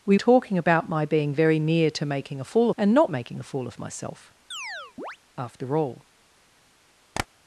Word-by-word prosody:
We 200 0 +6
talking 240 -2 +4
about 170 -1 +3
my 155 -1 -1
being 150 -2 0
very 160 +1 +4
near 160 0 +2
to 155 - -4
making 140 0 -6
a - - -8
fool 225 - +2
and 205 0 +3
not 315 +4 +5
making 120 - -7
a - - -10
fool 130 -2 -7
of 120 - -15
myself, - - -12 1.0
after 130 +4 -7
all.' 145 -7 -4
155 Hz, 160 wpm, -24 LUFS, 140-200 Hz, 1.0 s, We